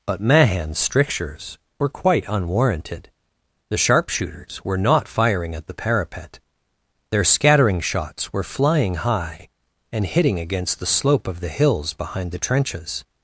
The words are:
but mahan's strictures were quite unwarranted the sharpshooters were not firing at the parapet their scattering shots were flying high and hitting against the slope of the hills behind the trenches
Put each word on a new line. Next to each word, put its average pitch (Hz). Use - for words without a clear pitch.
but 95
mahan's 98
strictures -
were 143
quite 156
unwarranted 98
the 107
sharpshooters 98
were 95
not 117
firing 92
at 80
the -
parapet 95
their 104
scattering 127
shots -
were 98
flying 135
high 87
and 107
hitting 127
against 92
the 92
slope -
of 85
the 87
hills 87
behind 87
the 87
trenches 120